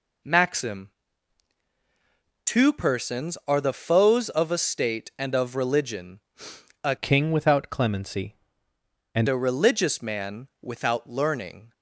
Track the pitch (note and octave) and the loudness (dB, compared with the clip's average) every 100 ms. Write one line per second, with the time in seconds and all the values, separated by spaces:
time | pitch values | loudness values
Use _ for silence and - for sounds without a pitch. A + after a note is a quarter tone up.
0 | _ _ C#3 F3 F3+ - A#2 G2 G2 _ | _ _ 2 2 2 -2 -8 -8 -14 _
1 | _ _ _ _ _ _ _ _ _ _ | _ _ _ _ _ _ _ _ _ _
2 | _ _ _ _ - A3+ C#4 D4 D#3+ B2 | _ _ _ _ -2 4 4 4 0 0
3 | - B2 D#3+ E3 - C#3+ C3+ - - E3+ | -4 -6 -6 -8 -2 0 0 -4 2 6
4 | G#3 A#3 A3 D#3 D#3+ E3+ - - B2 A2+ | 6 4 0 -2 0 -2 -4 -2 -2 -2
5 | - - C3+ B2+ B2 C3 B2+ D3 C3 G#2 | -10 -10 -2 -2 -2 -2 0 0 0 -8
6 | F2+ F#2+ _ _ - - _ _ D3 C3+ | -10 -18 _ _ -20 -20 _ _ -4 -4
7 | - C#3 D#3 D#3 D#3 C#3+ - - A#2 G2+ | 2 2 4 2 4 2 0 -2 0 0
8 | G2 G2+ G2+ _ _ _ _ _ _ _ | -4 -8 -8 _ _ _ _ _ _ _
9 | _ A2+ A2+ B2+ B2+ B2+ G#3 A3+ E3 - | _ 0 0 2 0 2 2 2 -2 -2
10 | A2+ G#2 G2 G#2 C3+ _ A#2 A#2 B2+ A#2 | -6 -6 -8 -10 -16 _ -12 -4 -2 -2
11 | - A#2+ D3+ C#3 F2+ F2+ A2+ _ | -4 -2 -2 -2 -8 -14 -20 _